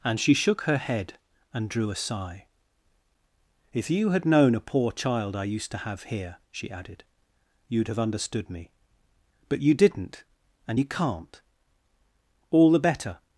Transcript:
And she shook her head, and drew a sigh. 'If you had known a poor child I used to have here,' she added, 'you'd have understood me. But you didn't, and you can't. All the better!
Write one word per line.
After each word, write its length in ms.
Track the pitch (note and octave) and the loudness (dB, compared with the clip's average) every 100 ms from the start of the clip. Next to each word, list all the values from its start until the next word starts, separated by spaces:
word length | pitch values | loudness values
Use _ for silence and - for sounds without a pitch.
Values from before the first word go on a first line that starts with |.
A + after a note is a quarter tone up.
And 160 | A#2+ A2+ | -2 0
she 140 | - | 4
shook 280 | C#3+ - G#3+ | 4 4 0
her 160 | - C#3+ | 0 -2
head, 360 | - A2+ F#2 - _ _ _ | -2 -4 -4 -14 _ _ _
and 160 | B2 A2 | -6 -4
drew 200 | A#2 G#2+ | -2 -2
a 40 | |
sigh. 500 | G2 - A2 F#2 F2+ _ _ _ _ _ _ _ _ _ _ _ _ _ | -4 -6 -6 -8 -12 _ _ _ _ _ _ _ _ _ _ _ _ _
'If 160 | A#2+ - | -6 -2
you 200 | F3+ G#3+ | 0 2
had 160 | F3+ | 2
known 300 | D#3+ D#3 C#3 | 4 6 6
a 40 | A2+ | 4
poor 320 | - C#3 A#2+ | 0 0 0
child 440 | - C3 A#2+ G2+ | -2 -4 -2 -4
I 100 | G2 | -4
used 260 | G2 G#2+ - | -6 -6 -8
to 60 | G#2 | -10
have 260 | A2 G2 | -10 -12
here,' 360 | - G#2 F2+ F2 _ | -8 -8 -8 -14 _
she 180 | - - | -14 -12
added, 340 | F2+ F2+ F2 - _ _ _ _ _ _ | -12 -14 -20 -20 _ _ _ _ _ _
'you'd 180 | A2+ A2 | -2 0
have 120 | G#2+ | -2
understood 500 | A2 G#2+ - A2+ G#2 | -2 -2 -6 -6 -6
me. 220 | F2 E2+ _ _ _ _ _ _ _ _ | -12 -14 _ _ _ _ _ _ _ _
But 140 | C#3 | 0
you 120 | C#3+ | 2
didn't, 500 | D3 G3+ - F#2 - - _ _ _ - | 6 4 4 -12 -12 -20 _ _ _ -4
and 120 | A2+ | -2
you 80 | |
can't. 560 | C#3 - D#3+ E2+ F2 - _ _ _ _ _ _ _ _ _ _ _ | -2 -2 -2 -2 -10 -20 _ _ _ _ _ _ _ _ _ _ _
All 200 | E3 D#3+ | 6 6
the 80 | E3 | 6
better! 400 | E3+ C#3 G#2 F2 _ | 2 -2 -6 -10 _